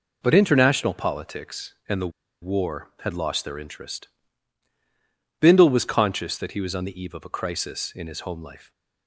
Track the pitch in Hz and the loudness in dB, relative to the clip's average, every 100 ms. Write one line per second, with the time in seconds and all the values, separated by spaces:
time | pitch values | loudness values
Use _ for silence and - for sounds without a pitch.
0 | _ _ 123 165 202 135 131 - 110 - | _ _ 4 4 6 6 6 4 -2 -2
1 | 95 73 76 73 69 - - _ - 98 | -4 -6 -10 -12 -12 -14 -16 _ -6 -4
2 | 90 - _ _ 90 98 90 73 - _ | -4 -8 _ _ -6 -4 -4 -6 -14 _
3 | 101 87 78 - 76 71 76 - - - | -8 -4 -4 -4 -8 -12 -12 -16 -14 -16
4 | - _ _ _ _ _ _ _ _ _ | -16 _ _ _ _ _ _ _ _ _
5 | _ _ _ _ 160 185 165 123 - - | _ _ _ _ 6 8 8 6 2 2
6 | 104 - 82 - 92 101 92 92 95 90 | 2 0 -8 -8 -8 -6 -4 -4 -6 -8
7 | 90 82 - - 90 87 - 67 - - | -12 -12 -10 -8 -6 -6 -10 -10 -12 -10
8 | 82 76 - 82 78 69 - _ _ _ | -12 -10 -10 -10 -12 -18 -20 _ _ _